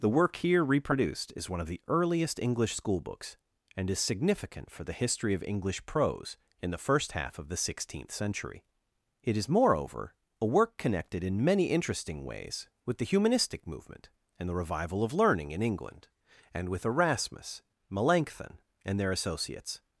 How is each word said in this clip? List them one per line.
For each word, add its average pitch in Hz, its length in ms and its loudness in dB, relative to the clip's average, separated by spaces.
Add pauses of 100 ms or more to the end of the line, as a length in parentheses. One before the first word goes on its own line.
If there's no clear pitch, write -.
The 110 180 4
work 175 180 2
here 175 260 4
reproduced 135 720 2
is - 120 -6
one 90 120 -2
of 82 80 -2
the 87 200 -6
earliest 170 520 0
English 117 360 2
schoolbooks - 600 -2 (420)
and 95 100 0
is 95 120 0
significant - 720 -2
for - 120 -12
the 78 140 -6
history 117 380 2
of 85 80 -4
English 98 420 -2
prose 90 520 0 (220)
in 92 120 -2
the 85 80 -4
first - 320 0
half 71 260 -6
of 73 120 -12
the 85 80 -6
sixteenth - 540 -6
century. - 520 -6 (580)
It 110 160 0
is 110 180 0
moreover 76 600 2 (260)
a 113 60 2
work 190 300 4
connected 90 460 -2
in 95 220 2
many 185 200 4
interesting 82 600 -2
ways 53 420 -10 (160)
with 123 140 -4
the - 140 -2
humanistic 214 560 2
movement - 420 -12 (300)
and 90 100 -2
the 87 60 -2
revival 85 480 -2
of 113 100 0
learning 139 380 4
in 82 100 -4
England, 107 460 -4 (440)
and 90 160 -4
with 90 160 -4
Erasmus, 139 800 0 (300)
Melanchthon, 143 680 0 (260)
and 98 160 0
their 98 120 2
associates. - 680 -4 (200)